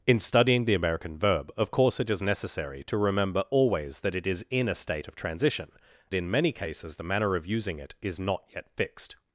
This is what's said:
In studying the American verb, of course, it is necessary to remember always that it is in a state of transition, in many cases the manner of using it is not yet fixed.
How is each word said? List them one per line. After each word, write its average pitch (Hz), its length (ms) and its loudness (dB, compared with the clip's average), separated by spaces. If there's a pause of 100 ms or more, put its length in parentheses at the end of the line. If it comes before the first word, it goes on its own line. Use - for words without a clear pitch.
In 214 120 6
studying 120 460 4
the 110 80 4
American 82 440 0
verb, 85 380 2
of 107 140 0
course, 131 300 2
it 110 100 -2
is 98 120 0
necessary 85 640 -4
to - 120 -2
remember 98 440 2 (100)
always 95 480 2
that 95 160 -2
it 90 100 -4
is 92 240 0
in 127 180 0
a 95 60 0
state - 340 -6
of - 80 -16
transition, 85 560 -2 (420)
in 90 160 -2
many 143 220 2
cases 80 460 -8
the 82 60 -10
manner 98 320 0
of 82 120 -4
using 98 320 -2
it 69 220 -14
is 92 180 -6
not 95 240 -4 (100)
yet - 220 -12
fixed. - 400 -6 (200)